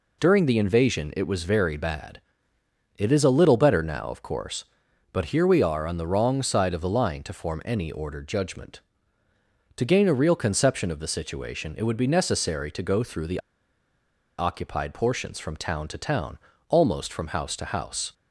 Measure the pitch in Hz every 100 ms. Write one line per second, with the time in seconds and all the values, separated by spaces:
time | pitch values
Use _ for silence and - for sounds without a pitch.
0 | _ _ 160 202 151 113 101 113 131 -
1 | 76 - 80 95 82 107 87 76 80 76
2 | - - _ _ _ _ _ _ _ -
3 | 104 147 135 131 170 113 147 90 80 69
4 | 57 - - 65 - - - _ _ _
5 | _ 92 90 147 180 175 90 78 80 85
6 | 82 98 120 135 131 110 92 85 90 110
7 | 110 71 - - 85 80 - 117 80 -
8 | 76 73 73 101 95 - - - _ _
9 | _ _ _ _ _ _ _ - 123 185
10 | 202 127 156 165 110 95 135 - 92 76
11 | 78 - 82 69 60 62 80 78 113 110
12 | 127 170 - 101 - 76 73 - 92 98
13 | 123 - 80 90 _ _ _ _ _ _
14 | _ _ _ - 90 - 80 - 73 -
15 | 113 127 - - - 78 - 78 76 -
16 | - 139 71 - _ _ _ 170 147 71
17 | - - 85 85 71 - 80 85 58 -
18 | - _ _